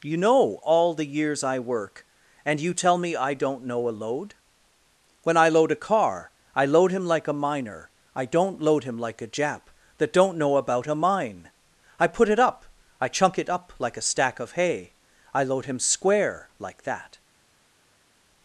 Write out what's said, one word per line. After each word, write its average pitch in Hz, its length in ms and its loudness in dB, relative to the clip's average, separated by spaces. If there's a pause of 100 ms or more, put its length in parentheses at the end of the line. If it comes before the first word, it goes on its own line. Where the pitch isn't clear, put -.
"You 151 140 -4
know 196 460 4
all 165 320 4
the 156 100 -4
years 147 380 -4
I 131 160 -2
work, 117 480 -6 (360)
and 151 160 -2
you 170 140 -4
tell 180 240 2
me 175 180 -4
I 135 200 -2
don't 131 300 -4
know 120 220 -4
a 113 60 -4
load? 117 400 -8 (880)
When 165 160 2
I 165 100 6
load 160 240 4
a 151 40 0
car, 139 560 0 (240)
I 135 100 2
load 165 260 4
him 185 140 -4
like 165 220 0
a 147 100 -4
miner, 139 540 -6 (240)
I 131 100 -6
don't 175 340 0
load 151 240 2
him 120 140 -10
like 117 240 -8
a 117 60 -10
Jap, 143 400 -6 (320)
that 151 140 0
don't 180 260 4
know 143 180 2
about 123 300 -2
a 151 80 -4
mine! 151 560 -2 (480)
I 170 80 4
put 208 220 2
it 214 100 2
up - 260 0 (340)
I 127 100 -2
chunk 185 280 2
it 165 120 -4
up 175 280 -8
like 120 180 -6
a - 120 -6
stack 131 320 0
of 117 140 -10
hay. 147 400 -2 (420)
I 139 80 2
load 131 220 -2
him 127 120 -6
square 190 800 0
like 95 240 -14
that." - 380 -10 (1300)